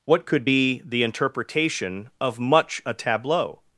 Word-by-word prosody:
What 165 +3 +3
could 155 -2 0
be 130 -2 +3
the 120 0 0
interpretation 125 -3 -2
of 125 -3 -2
much 145 +6 +3
a - - -3
tableau? 475 -2 -2
130 Hz, 145 wpm, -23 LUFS, 120-155 Hz, -, What